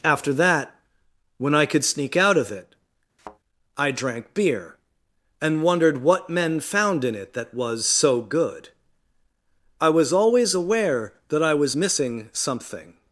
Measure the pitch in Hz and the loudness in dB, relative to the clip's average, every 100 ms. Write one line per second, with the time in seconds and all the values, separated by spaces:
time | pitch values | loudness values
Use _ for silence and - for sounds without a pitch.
0 | 160 147 147 135 180 160 127 _ _ _ | 2 2 0 2 2 2 -2 _ _ _
1 | _ _ _ _ 135 147 147 151 - - | _ _ _ _ 0 2 2 0 0 -4
2 | 135 175 196 175 110 98 - _ _ _ | -2 2 2 2 0 -8 -16 _ _ _
3 | _ _ - _ _ _ _ - 143 127 | _ _ -20 _ _ _ _ -4 -4 -2
4 | 127 117 - - 190 110 82 - _ _ | -6 -6 -8 0 0 0 -8 -20 _ _
5 | _ _ _ _ 156 156 165 175 165 139 | _ _ _ _ -2 0 2 4 2 4
6 | 139 180 - 170 165 160 - 202 208 170 | 2 2 0 -2 -2 -4 -2 -2 0 0
7 | 127 107 95 - 117 120 117 113 107 - | -2 -4 -10 -12 -10 -6 -6 -4 -2 2
8 | 147 123 107 147 131 80 - _ _ _ | 2 2 -2 -4 -4 -6 -20 _ _ _
9 | _ _ _ _ _ _ _ _ 160 160 | _ _ _ _ _ _ _ _ 2 4
10 | 139 180 220 247 226 185 175 226 196 127 | 4 4 4 4 2 -2 0 0 0 -2
11 | 107 _ _ 151 160 147 143 147 190 - | -4 _ _ 0 2 2 0 0 -2 -2
12 | 127 117 104 - - 123 - 90 80 _ | -4 -6 -10 -6 -4 -6 -8 -16 -16 _
13 | _ | _